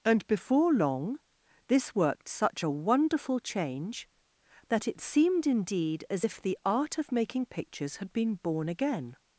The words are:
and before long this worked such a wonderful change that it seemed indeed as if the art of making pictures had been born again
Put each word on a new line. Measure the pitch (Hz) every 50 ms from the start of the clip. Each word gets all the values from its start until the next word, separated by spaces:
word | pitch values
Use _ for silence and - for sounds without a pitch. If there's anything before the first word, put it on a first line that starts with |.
| _
and | 226 226 214 -
before | - 220 190 - - 254 285 330 349 311
long | 220 160 139 131 131 147 202 269 - _ _ _ _ _ _ _ _ _
this | - 254 277 - - -
worked | 208 170 147 - _ _
such | - - - 214 - - - -
a | 156
wonderful | 143 147 156 202 240 277 311 311 - 294 - - 262 247
change | _ - - 208 170 139 127 135 156 202 233 - - _ _ _ _ _ _ _ _ _ - - _ _
that | 233 214 -
it | 240 - -
seemed | - - - 294 311 359 370 349 302
indeed | 294 254 226 185 - 202 180 165 156 156 156 - _
as | 196 175
if | - 214 - -
the | - 190 - - _
art | 190 208 247 294 311 - -
of | 294 -
making | 247 233 226 - - 254 254
pictures | _ - 170 - _ - - 143 143 -
had | - 190 190 _
been | 226 226 226 214
born | 175 - 175 160 160 156 165
again | 170 - 269 294 262 170 127 120 127 _ _ _ _